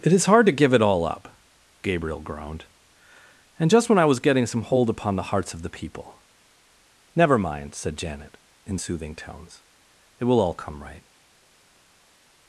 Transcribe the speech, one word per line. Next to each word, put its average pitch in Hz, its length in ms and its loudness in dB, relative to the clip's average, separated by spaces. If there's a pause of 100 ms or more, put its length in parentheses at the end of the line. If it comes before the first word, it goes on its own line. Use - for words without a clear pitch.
It 160 80 2
is 185 140 4
hard 214 220 6
to 170 80 4
give 135 180 4
it 120 100 6
all 95 220 4
up," - 340 -8 (440)
Gabriel 80 400 -4
groaned;" 78 420 -12 (960)
and 160 100 0
just 233 220 4
when 208 80 6
I 165 80 4
was 131 140 2
getting 131 260 2
some 113 160 -4
hold 123 280 2
upon 107 260 -4
the 90 160 -6
hearts 98 240 -2
of 82 80 -12
the 90 100 -10
people!" - 480 -16 (920)
"Never 160 200 6
mind," 73 380 -4
said 78 240 -8
Janet, 71 400 -12 (260)
in 98 140 -6
soothing 80 400 -8
tones; - 480 -20 (560)
"it 123 60 -4
will 120 160 4
all 85 120 -2
come 73 280 -12
right." 71 240 -20 (1400)